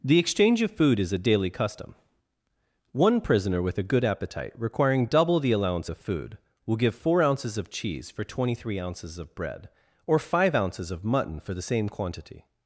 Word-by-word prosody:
The 145 +5 +6
exchange 205 +7 +5
of 215 - 0
food 150 - +4
is 95 0 -2
a 95 - 0
daily 95 -2 +2
custom. - - -5 1.0
One 215 - +4
prisoner 95 - +1
with 90 0 -3
a 100 - -1
good 120 +7 +1
appetite 125 - -3
requiring 130 +2 +1
double 165 +7 +4
the 130 -3 +1
allowance 90 -6 0
of - - -7
food, - - -7 0.3
will 110 - +1
give 115 -1 +1
four 170 +1 +3
ounces 135 -6 0
of 100 -5 -6
cheese - - -6
for - - -7
twenty 125 -2 -2
three 110 -4 -6
ounces 90 -2 -9
of 85 -4 -13
bread, - - -9 0.4
or 155 0 +4
five 180 +4 +2
ounces 95 -2 -2
of 90 0 -8
mutton 110 - -1
for 95 - -8
the 90 - -8
same 110 -3 -1
quantity. 100 -5 -9
115 Hz, 195 wpm, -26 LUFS, 95-150 Hz, 1.0 s, The